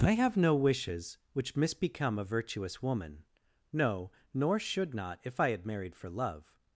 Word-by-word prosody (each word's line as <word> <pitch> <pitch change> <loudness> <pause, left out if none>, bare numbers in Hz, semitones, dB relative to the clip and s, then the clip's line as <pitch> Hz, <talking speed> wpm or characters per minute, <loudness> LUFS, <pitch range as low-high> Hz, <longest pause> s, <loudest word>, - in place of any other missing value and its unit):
I 210 - +8
have 245 0 +4
no 165 -5 +7
wishes 130 -12 +1
which 135 -1 -2
misbecome 145 - +1
a - - -2
virtuous 105 -2 -3
woman. 85 - -3 0.5
No, 110 -12 +1 0.2
nor 150 +10 +3
should 190 - -1
not, 90 -5 -5
if 125 0 -9
I - - +5
had 105 -6 -4
married 100 -5 -6
for 95 - -11
love. 90 -7 -5
120 Hz, 170 wpm, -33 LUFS, 95-150 Hz, 0.5 s, I